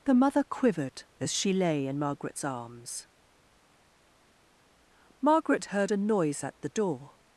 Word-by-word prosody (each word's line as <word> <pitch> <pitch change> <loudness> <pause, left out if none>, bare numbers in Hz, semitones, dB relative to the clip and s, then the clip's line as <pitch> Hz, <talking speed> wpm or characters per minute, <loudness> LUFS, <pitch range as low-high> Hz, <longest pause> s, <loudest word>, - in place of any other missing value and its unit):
The 270 -2 +5
mother 275 +3 +6
quivered 180 - -1 0.2
as 135 +4 -2
she 195 - +2
lay 165 -7 +2
in 135 +1 -4
Margaret's 145 0 -4
arms. 120 -3 -7 2.1
Margaret 300 - +3
heard 200 +1 +2
a 210 - +3
noise 195 -9 +1
at 135 - -9
the 150 - -5
door. 150 - -3
170 Hz, 130 wpm, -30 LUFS, 140-220 Hz, 2.1 s, mother